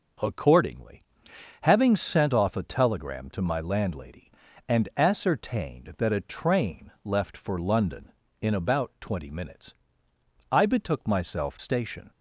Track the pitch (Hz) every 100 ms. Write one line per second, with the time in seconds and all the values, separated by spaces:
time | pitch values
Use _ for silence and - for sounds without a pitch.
0 | _ _ 110 - - 165 101 60 58 -
1 | _ _ - - - - 151 208 262 214
2 | - 165 147 120 98 - 87 - 127 95
3 | 73 65 67 - 90 82 82 101 98 71
4 | - - _ _ _ - - 117 107 -
5 | 160 202 190 151 - 113 73 62 71 -
6 | 113 101 - - 160 190 165 - - _
7 | 104 101 95 - - 92 87 113 98 62
8 | - _ _ _ 107 104 87 139 123 _
9 | - 95 69 78 85 - - _ _ _
10 | _ _ _ _ _ 135 208 247 - 156
11 | - 98 87 85 71 - - 123 113 -
12 | - _